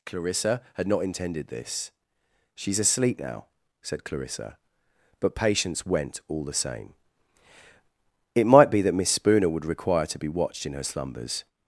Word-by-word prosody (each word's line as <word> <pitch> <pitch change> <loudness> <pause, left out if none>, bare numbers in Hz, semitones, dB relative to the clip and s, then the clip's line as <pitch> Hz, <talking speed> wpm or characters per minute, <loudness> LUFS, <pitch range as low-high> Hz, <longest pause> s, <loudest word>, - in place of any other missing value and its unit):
Clarissa 90 +7 -2
had - - -4
not 105 - +1
intended 90 -4 -6
this. - - -7 0.6
"She's 100 +1 -2
asleep 125 - +3
now," 65 -4 -10 0.4
said - - -8
Clarissa. 65 -1 -8 0.6
But - - -1
Patience 105 -6 0
went - - -3
all 80 -1 -5
the 70 - -9
same. 60 -3 -3 1.4
It 120 -1 +5
might 140 +5 +10
be 105 -2 +3
that 95 - +2
Miss 95 -1 +2
Spooner 105 -3 +4
would 80 -1 -5
require 80 0 -1
to - - -6
be 75 - -5
watched 85 +3 -4
in 75 - -7
her 70 -1 -8
slumbers. 65 -1 -6
90 Hz, 155 wpm, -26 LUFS, 75-105 Hz, 1.4 s, might